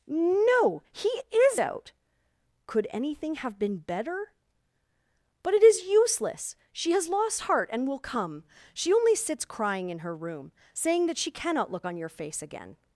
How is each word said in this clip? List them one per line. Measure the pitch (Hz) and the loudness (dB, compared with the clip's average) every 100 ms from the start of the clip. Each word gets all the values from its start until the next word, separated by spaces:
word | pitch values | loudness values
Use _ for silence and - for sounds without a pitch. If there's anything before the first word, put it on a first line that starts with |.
| - | -4
"No, | 311 339 392 453 494 269 165 _ | 0 2 4 4 6 4 0 _
he | - 415 494 - | -6 -4 -4 0
is | 440 539 427 | 4 4 4
out | 160 - - _ _ _ _ _ _ _ - | -2 -4 -14 _ _ _ _ _ _ _ -4
could | 226 202 | -2 -2
anything | 208 285 294 311 311 | -4 -6 -4 -6 -6
have | 254 202 | -8 -4
been | 208 190 | -4 -4
better? | - 175 254 370 415 _ _ _ _ _ _ _ _ _ _ _ | -6 -6 -4 -8 -10 _ _ _ _ _ _ _ _ _ _ _
But | 359 | 0
it | 403 | 8
is | 440 392 | 8 8
useless, | 370 415 466 - 190 - - - _ | 4 4 4 0 -4 -6 -14 -16 _
she | - 330 | -6 0
has | 370 330 | 0 0
lost | 392 440 - | -2 -2 -4
heart | - 302 185 | 0 0 0
and | 226 262 | -4 -4
will | 277 | -6
come. | - 247 175 151 - - - | -6 -6 -6 -8 -16 -20 -18
She | - 330 | -6 2
only | 440 466 | 4 4
sits | 427 - 294 - | 2 0 -6 -6
crying | - 208 190 180 | -4 -2 -2 -4
in | 170 | -6
her | 170 | -8
room, | 160 165 156 135 _ _ | -8 -8 -10 -14 _ _
saying | - 330 339 339 | -4 0 2 2
that | 311 | 0
she | 330 | -6
cannot | - 330 311 190 | -4 -2 -2 -2
look | 180 | -6
on | 180 175 | -6 -6
your | 160 | -10
face | - 151 - | -10 -10 -10
again." | 151 123 90 - _ | -10 -14 -16 -20 _